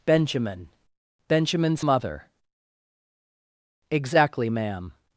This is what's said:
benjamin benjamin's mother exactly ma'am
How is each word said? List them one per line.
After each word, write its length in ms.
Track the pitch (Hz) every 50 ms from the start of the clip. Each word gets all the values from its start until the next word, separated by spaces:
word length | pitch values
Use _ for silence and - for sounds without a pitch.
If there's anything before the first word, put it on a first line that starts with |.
| _
benjamin 640 | - 156 160 156 143 - 131 117 104 95 92 90 - _ _ _ _ _ _ _ _ _ _ _
benjamin's 580 | _ 160 160 160 - - 170 165 160 160 151
mother 500 | 151 143 135 127 - 90 76 71 - _ _ _ _ _ _ _ _ _ _ _ _ _ _ _ _ _ _ _ _ _ _ _ _ _ _ _ _ _ _ _ _ _
exactly 580 | 156 151 135 123 165 160 151 143 - - 120 113
ma'am 440 | 113 113 110 107 98 90 90 90 - _ _ _ _